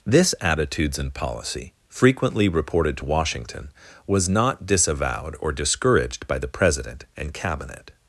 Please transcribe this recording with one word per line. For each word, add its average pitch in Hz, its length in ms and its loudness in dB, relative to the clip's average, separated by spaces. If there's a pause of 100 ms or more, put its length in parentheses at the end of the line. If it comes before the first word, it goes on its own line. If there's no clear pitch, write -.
This 160 360 6
attitudes 78 560 0
and 69 160 -6
policy, 60 600 -8 (140)
frequently 127 640 4
reported 78 480 0
to - 80 -8
Washington, 69 640 -4 (380)
was 95 220 2
not 110 360 0
disavowed 76 760 0
or 80 100 -2
discouraged 73 760 0
by 67 120 -2
the 69 100 -6
President 64 560 0 (140)
and 73 160 -8
Cabinet. - 580 -8 (160)